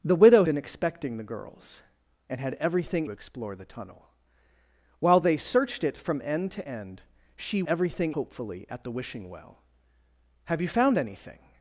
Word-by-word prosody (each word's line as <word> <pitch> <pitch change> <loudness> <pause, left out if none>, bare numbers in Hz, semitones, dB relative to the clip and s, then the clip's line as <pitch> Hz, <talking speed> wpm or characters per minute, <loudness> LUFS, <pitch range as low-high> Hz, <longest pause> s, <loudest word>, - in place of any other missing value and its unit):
The 180 +2 +4
widow 220 +1 +10
been 155 -4 +1
expecting 150 -3 -5
the 110 - -9
girls 105 - -13 0.4
and 130 0 -7
had 135 -1 -4
everything 170 -1 -1
explore 105 0 -10
the 95 0 -17
tunnel. - - -16 0.9
While 180 +2 +7
they 170 -3 +3
searched 245 - 0
it 145 - -2
from 160 -6 -4
end 160 +6 -3
to 195 -4 -9
end, 100 -8 -11 0.3
she 200 -3 -2
everything 175 -1 -1
hopefully 105 - -8
at 125 - -11
the 125 - -8
wishing 120 -5 -8
well. 85 -3 -18 0.9
"Have 170 0 -2
you 180 - -1
found 250 +5 +4
anything?" 100 -7 -7
155 Hz, 160 wpm, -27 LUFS, 120-180 Hz, 0.9 s, widow